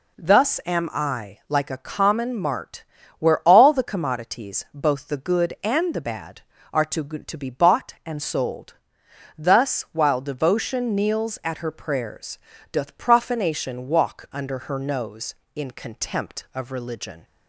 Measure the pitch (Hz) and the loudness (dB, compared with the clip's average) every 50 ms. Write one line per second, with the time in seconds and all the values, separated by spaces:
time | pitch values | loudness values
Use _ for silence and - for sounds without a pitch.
0 | _ _ _ - 175 156 196 233 285 - - - - 175 175 170 170 156 - 143 | _ _ _ -10 4 6 6 6 6 4 -2 -6 -4 -2 -2 -2 -2 -2 -4 -4
1 | 151 143 131 117 107 101 101 _ _ _ 147 143 143 - 135 - _ - - - | -4 -4 -4 -6 -8 -12 -16 _ _ _ 0 0 0 0 -8 -10 _ -12 -2 2
2 | 196 202 208 226 240 247 247 214 170 147 127 98 76 _ - - _ _ _ _ | 2 2 2 2 -2 -4 -4 -4 -2 -2 -4 -4 -6 _ -18 -20 _ _ _ _
3 | - - _ _ 160 160 160 - _ 175 180 214 254 294 285 262 240 - - 180 | -20 -20 _ _ 2 4 4 4 _ 8 10 10 10 8 6 2 -4 -2 -4 -4
4 | 160 135 127 120 117 _ - - 110 98 - - - _ - 143 135 151 143 139 | -2 -2 -4 -6 -6 _ -10 -10 -10 -8 -8 -10 -10 _ -12 0 0 0 0 0
5 | - - 151 135 _ - 180 175 170 170 - _ - 208 254 311 359 359 254 - | -4 -8 -8 -6 _ -2 0 0 0 -2 -4 _ -4 -2 -2 0 -2 -2 -4 -6
6 | 139 127 113 104 82 85 104 - _ _ _ _ - - - 156 156 - - 165 | -6 -6 -8 -8 -12 -14 -18 -20 _ _ _ _ -20 -4 -2 -2 -2 0 -2 -6
7 | 147 147 156 139 - - - 143 135 131 123 _ 170 175 208 262 - - - _ | -6 -6 -10 -12 -10 -12 -10 -8 -10 -10 0 _ 6 6 6 4 0 -12 -20 _
8 | _ 165 156 147 - - - 143 127 110 82 82 - - _ _ _ _ _ _ | _ -8 -8 -8 -8 -4 -2 -2 -2 -2 -4 -8 -14 -20 _ _ _ _ _ _
9 | _ _ - - - - _ - 151 175 190 226 277 262 - - - _ _ 160 | _ _ -20 -20 -20 -20 _ -4 4 6 6 6 6 2 -4 -8 -8 _ _ 2
10 | 156 147 131 127 135 139 131 127 156 165 202 226 - - - 247 247 240 208 202 | 2 2 2 0 -2 -6 -4 0 2 2 2 2 -2 -4 -4 -4 -2 -2 -2 0
11 | 208 214 214 220 220 226 214 - - 165 160 - 170 160 156 - - - 143 131 | 0 0 0 -2 -4 -6 -8 -8 -8 -8 -8 -6 -8 -8 -8 -8 -6 -4 -4 -2
12 | 120 104 101 98 - - - _ _ _ - - - _ - 151 143 - _ - | -4 -6 -10 -14 -14 -16 -16 _ _ _ -20 -20 -20 _ -4 -4 -4 -4 _ -8
13 | - - 240 240 - - 240 233 208 165 151 - - 135 123 123 127 131 156 165 | 4 4 4 4 4 -2 -4 0 0 -2 -2 -2 -6 -8 -8 -8 -4 0 2 2
14 | 131 - - - - _ - 139 139 131 135 127 - - 143 135 135 139 143 131 | 2 2 -4 -16 -20 _ -8 -8 -6 -6 -6 -8 -6 -6 -6 -4 -4 -4 -4 -4
15 | 117 107 107 113 - - - _ _ _ _ 147 147 131 120 - - 123 107 _ | -4 -6 -8 -12 -14 -14 -14 _ _ _ _ -8 -8 -8 -10 -12 -12 -12 -10 _
16 | - - - 160 110 - - - - _ _ 131 123 123 135 127 120 120 120 104 | -10 -6 -4 -6 -6 -6 -12 -18 -18 _ _ -10 -8 -6 -8 -8 -6 -6 -8 -8
17 | - 107 85 82 85 _ _ _ _ | -10 -14 -14 -18 -20 _ _ _ _